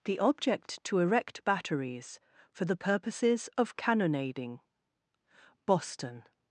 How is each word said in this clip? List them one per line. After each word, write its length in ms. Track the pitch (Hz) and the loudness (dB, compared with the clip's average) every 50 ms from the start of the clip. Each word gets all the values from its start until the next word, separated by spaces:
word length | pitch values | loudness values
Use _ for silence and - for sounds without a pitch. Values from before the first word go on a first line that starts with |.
| _ | _
The 140 | - 196 - | -2 0 2
object 640 | 196 247 294 - - 269 208 - _ - - - _ | 2 2 2 2 2 0 0 0 _ -12 -14 -10 _
to 120 | - 208 | 0 2
erect 460 | 185 175 175 220 247 - - - - _ | 2 4 4 4 2 2 0 -14 -4 _
batteries 720 | 208 196 175 - - 165 139 135 127 123 123 120 - - - _ _ _ - - _ | 0 0 0 0 -4 -2 -2 -2 -4 -8 -10 -12 -16 -20 -20 _ _ _ -20 -20 _
for 140 | _ - 185 | _ -4 -2
the 100 | 165 190 | -2 -2
purposes 760 | 180 - 196 202 202 - 226 - - 247 233 240 226 - - _ | -2 0 0 0 0 0 -6 -4 2 2 2 2 2 -2 -4 _
of 200 | - 233 - - | 0 0 0 -2
cannonading 840 | - - 233 226 220 196 165 151 139 135 131 127 135 127 120 120 - _ _ _ _ _ _ _ _ _ _ _ _ _ _ _ - - - _ _ _ | -2 0 2 2 4 2 2 2 0 -2 -4 -6 -6 -8 -8 -10 -14 _ _ _ _ _ _ _ _ _ _ _ _ _ _ _ -20 -20 -20 _ _ _
Boston. 560 | - 196 170 - - - - - 123 120 117 110 - _ _ _ _ | 2 2 2 2 -6 -10 -8 -8 -8 -8 -12 -18 -20 _ _ _ _